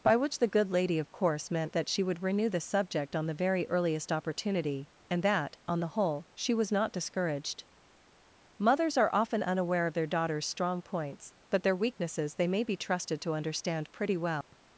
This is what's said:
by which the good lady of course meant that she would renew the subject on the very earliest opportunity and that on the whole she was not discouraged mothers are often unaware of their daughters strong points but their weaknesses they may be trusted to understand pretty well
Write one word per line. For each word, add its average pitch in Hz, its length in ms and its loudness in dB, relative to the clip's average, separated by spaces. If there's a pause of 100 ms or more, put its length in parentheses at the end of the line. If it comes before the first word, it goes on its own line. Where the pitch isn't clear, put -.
by 220 120 6
which 269 240 0
the 233 80 4
good 208 240 2
lady 180 260 2
of 156 140 -2
course 156 400 0
meant 160 220 -2
that 165 140 0
she - 140 0
would 180 220 0
renew 202 260 0
the 180 120 -2
subject 180 540 -2
on 160 120 0
the 160 80 -2
very 180 340 0
earliest 170 420 0
opportunity 156 760 -2 (220)
and 175 100 2
that 180 360 0 (100)
on 170 120 0
the 165 140 -4
whole 170 400 0
she - 220 0
was 220 160 0
not 208 220 2
discouraged 170 720 -4 (920)
mothers 285 400 2
are 226 160 4
often 214 300 0
unaware 180 440 0
of 156 80 -4
their 160 120 0
daughters 160 400 -2
strong 180 340 -2
points - 540 -8 (160)
but 190 140 2
their 190 100 4
weaknesses 175 600 -2
they 175 120 2
may 190 160 0
be 208 140 -2
trusted 175 440 -4
to 160 140 -2
understand 156 560 -4
pretty 202 260 -2
well 160 420 -4 (180)